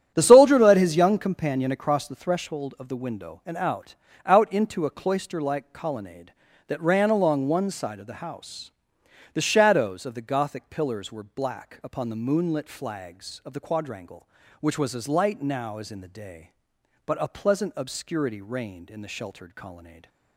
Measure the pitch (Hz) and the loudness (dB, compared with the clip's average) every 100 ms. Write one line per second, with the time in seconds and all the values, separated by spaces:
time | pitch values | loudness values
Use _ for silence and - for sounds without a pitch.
0 | _ - 151 254 277 277 214 190 185 156 | _ -2 12 12 12 8 8 8 4 4
1 | 175 208 196 180 151 131 131 135 - 143 | 2 2 -2 -2 -2 -2 -2 -4 -2 -2
2 | - 131 - 175 - 151 139 - 127 127 | -2 -10 -4 -4 -4 -10 -10 -12 -12 -8
3 | 127 107 85 85 - 170 180 101 - - | -8 -8 -12 -16 -14 -6 -4 -4 -12 -20
4 | _ - - 196 220 190 214 - 147 - | _ -14 4 4 4 0 -2 -2 -4 -4
5 | 185 190 - 170 143 143 - - 165 127 | -4 -4 -6 -6 -4 -6 -8 -8 -8 -6
6 | 98 85 85 _ _ _ _ 151 165 190 | -10 -18 -20 _ _ _ _ -2 2 2
7 | 208 214 175 143 135 170 196 - 110 104 | 2 2 2 2 0 0 -2 -6 -10 -10
8 | 104 104 165 123 - - - _ _ _ | -16 -14 -14 -14 -16 -18 -20 _ _ _
9 | _ - - 156 156 220 214 180 107 92 | _ -20 -8 -4 2 6 6 4 0 -6
10 | 135 117 113 139 143 127 _ - 147 107 | -12 -12 -4 -2 -2 -6 _ -6 -4 -4
11 | 95 110 104 - 131 110 - - - - | -10 -16 -14 -6 -6 -6 -16 -20 -12 -6
12 | 120 110 120 156 175 156 151 - 127 104 | -6 -4 0 0 0 -4 -6 -12 -10 -10
13 | 90 92 - - 151 139 - 165 147 101 | -14 -18 -20 -18 -14 -14 -4 -6 -4 -14
14 | 87 87 _ _ _ _ 151 156 135 123 | -16 -20 _ _ _ _ -4 -2 -4 -4
15 | 110 160 208 202 139 135 117 107 104 104 | -2 0 0 -2 -6 -6 -8 -10 -12 -14
16 | 92 95 101 85 85 _ _ _ _ _ | -16 -16 -16 -16 -20 _ _ _ _ _
17 | - 156 156 - 202 196 196 - 131 - | -8 -6 -6 -2 -2 0 -4 -8 -10 -12
18 | - 165 139 104 98 127 110 90 85 107 | -6 -4 -4 -6 -10 -8 -8 -12 -16 -14
19 | 101 - 104 - 90 - 98 87 85 82 | -14 -12 -12 -14 -20 -18 -18 -18 -20 -20
20 | _ _ _ | _ _ _